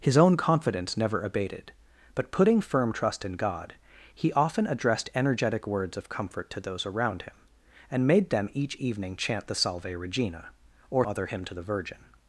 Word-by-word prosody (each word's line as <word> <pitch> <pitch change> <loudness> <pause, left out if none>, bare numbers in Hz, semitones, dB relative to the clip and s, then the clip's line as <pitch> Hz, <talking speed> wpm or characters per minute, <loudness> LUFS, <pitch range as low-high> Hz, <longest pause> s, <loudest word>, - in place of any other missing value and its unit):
His 140 -1 +4
own 180 +3 +10
confidence 150 - +1
never 110 -1 +1
abated, 100 -2 -5 0.4
but - - -3
putting 220 +4 +6
firm 130 - +1
trust 110 0 -2
in 100 -2 -6
God, 90 - -4 0.4
he 160 - 0
often 160 +10 +3
addressed 115 - 0
energetic 120 -5 +1
words 95 -4 -3
of - - -8
comfort - - -7
to - - -7
those 95 0 -5
around 105 -1 -2
him, - - -16 0.6
and 130 0 +2
made 185 +5 +6
them 100 -1 0
each 140 0 -3
evening 100 -8 -4
chant - - -2
the - - -5
Salve 90 0 0
Regina, 90 0 -4 0.4
or 130 -2 +3
other 100 -3 -3
hymn 95 0 -6
to 95 - -9
the 90 - -9
Virgin. 100 -2 -5
110 Hz, 180 wpm, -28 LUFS, 95-140 Hz, 0.6 s, own